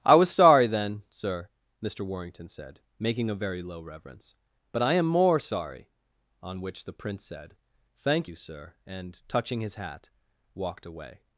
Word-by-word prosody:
"I - - +10
was 180 +3 +6
sorry, 160 -10 +9
then, 105 -2 -3
sir," 90 -2 -7 0.3
Mister - - -7
Warrington 90 -3 -10
said, - - -17 0.2
making 115 +1 -1
a 105 -1 -6
very 90 -3 -5
low 90 -1 -12
reverence, 80 -1 -18 0.4
"but 120 - -2
I 125 - +3
am 175 -1 +3
more 170 0 +4
sorry." 140 - -7 0.5
On 95 +1 -10
which 95 0 -10
the - - -12
Prince 105 -3 -9
said, - - -16 0.4
"Thank 155 +4 -1
you, - - -14
sir," 80 -3 -14
and, 90 -2 -13
touching 120 -1 -2
his 105 -3 -7
hat, - - -12 0.5
walked - - -8
away. 80 -5 -16
100 Hz, 170 wpm, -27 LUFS, 90-125 Hz, 0.5 s, I